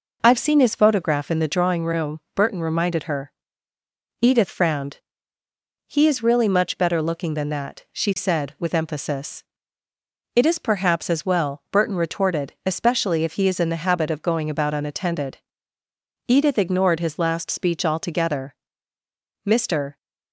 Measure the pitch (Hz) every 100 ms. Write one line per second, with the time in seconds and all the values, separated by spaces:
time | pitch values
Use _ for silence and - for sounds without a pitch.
0 | _ _ 233 247 - 302 247 - 208 214
1 | 165 147 - 160 156 180 180 170 165 165
2 | 151 156 _ - 208 180 160 165 175 165
3 | - 143 139 _ _ _ _ _ _ _
4 | _ _ 240 247 196 - 170 147 143 -
5 | _ _ _ _ _ _ _ _ _ 285
6 | 311 277 226 240 220 185 180 - 175 170
7 | 156 170 165 151 147 151 139 - _ -
8 | - 190 - 160 143 - 170 165 160 147
9 | - 139 139 - _ _ _ _ _ _
10 | _ _ _ 233 269 339 - 196 185 170
11 | - 160 - 180 147 139 _ 196 214 185
12 | 165 - 190 165 143 _ - - 240 247
13 | 208 165 160 - 190 185 165 165 180 175
14 | 156 151 - 165 156 151 147 147 147 -
15 | 180 165 135 - _ _ _ _ _ _
16 | _ _ - 262 294 254 180 185 190 165
17 | 165 - 165 165 - - 175 170 175 156
18 | - 160 165 143 135 _ _ _ _ _
19 | _ _ _ _ 196 233 - 156 143 -
20 | _ _ _